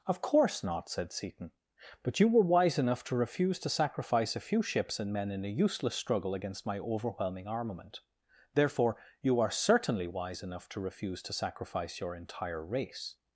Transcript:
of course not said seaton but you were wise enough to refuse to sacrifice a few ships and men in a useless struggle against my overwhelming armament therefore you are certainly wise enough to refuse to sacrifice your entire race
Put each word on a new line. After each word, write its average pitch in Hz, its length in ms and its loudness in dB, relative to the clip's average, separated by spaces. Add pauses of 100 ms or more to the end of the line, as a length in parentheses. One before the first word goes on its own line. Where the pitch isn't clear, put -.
of 190 120 0
course - 440 4
not 87 260 -4
said 87 240 -4
seaton - 380 -8 (500)
but - 180 -2
you 208 80 8
were 226 140 8
wise 175 380 4
enough 123 240 0
to - 120 -2
refuse 175 440 0
to 147 100 -4
sacrifice 117 640 0
a - 120 -6
few 220 160 2
ships - 360 -2
and 101 140 -4
men 101 160 -2
in 98 160 -4
a 104 120 -4
useless 160 360 2
struggle 95 400 -2
against 98 320 -6
my 101 140 -2
overwhelming 98 680 -4
armament 110 520 -8 (560)
therefore 135 420 4 (240)
you 127 180 4
are 110 120 4
certainly - 560 2
wise 90 340 -6
enough 90 280 -8
to - 100 -6
refuse 92 420 -4
to - 120 -8
sacrifice - 680 -6
your 87 160 -4
entire 85 500 -6
race 101 520 -6 (180)